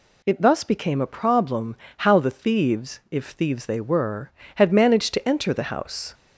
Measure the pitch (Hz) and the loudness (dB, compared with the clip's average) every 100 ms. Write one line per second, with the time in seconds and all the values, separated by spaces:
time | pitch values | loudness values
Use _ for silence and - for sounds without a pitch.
0 | _ _ - 190 214 311 - 226 165 139 | _ _ -4 2 2 2 -2 -4 -2 -2
1 | 127 - 226 240 156 117 113 113 - - | -4 -4 0 0 0 -4 -6 -10 -18 -2
2 | 208 196 131 - 220 226 135 110 131 - | 4 4 4 -2 -2 2 2 0 -4 -16
3 | _ 147 - - 160 123 - 113 110 170 | _ -8 -8 -4 -2 -2 -4 -6 -2 -2
4 | 113 104 139 _ - - 196 202 240 220 | -2 -6 -12 _ -18 2 4 6 4 4
5 | - - - 294 - 131 - - - - | 0 -4 -2 -2 -2 -4 -4 -8 -8 -10
6 | - - _ | -12 -16 _